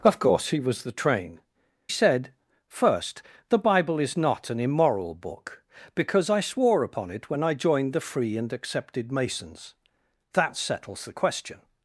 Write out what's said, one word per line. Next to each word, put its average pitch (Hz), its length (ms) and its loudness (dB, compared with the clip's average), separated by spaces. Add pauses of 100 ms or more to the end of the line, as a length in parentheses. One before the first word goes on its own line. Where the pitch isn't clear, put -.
Of 208 140 6
course - 320 2
he 156 100 0
was 127 240 -2
the 120 80 -8
train. 92 500 -2 (460)
Said, 131 440 2 (360)
first, - 540 0 (260)
the 233 100 4
bible 180 400 4
is 143 180 0
not 156 320 0
an 117 120 -2
immoral 120 540 2
book, - 500 -14 (300)
because 175 360 0
I 208 100 2
swore 220 440 2
upon 101 260 -6
it - 180 -10
when 147 140 -2
I 160 120 0
joined 135 380 2
the 160 80 0
Free 113 360 -4
and 113 160 -4
Accepted 123 580 -6
Masons. 120 640 -6 (580)
That 165 240 0
settles - 480 -8
the 110 80 -14
question. - 480 -4 (240)